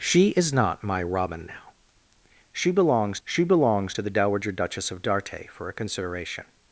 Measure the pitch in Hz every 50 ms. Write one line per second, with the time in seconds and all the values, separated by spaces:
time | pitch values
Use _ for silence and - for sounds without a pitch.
0 | - - - 175 190 208 - 180 175 160 139 131 110 87 - - - 101 95 90
1 | 87 87 92 95 92 87 85 82 82 - - - - - _ _ _ _ _ _
2 | _ _ _ _ _ _ _ _ _ _ _ - - 175 180 196 180 160 127 113
3 | 107 101 98 - _ - - - 175 170 185 170 143 120 107 101 98 95 - -
4 | 101 104 98 104 101 104 101 101 98 107 95 98 90 87 - 98 - - 95 90
5 | - 113 98 101 - - - 82 - - - - 87 90 - - 113 98 - -
6 | 92 90 90 90 85 - - - - _ _ _ _ _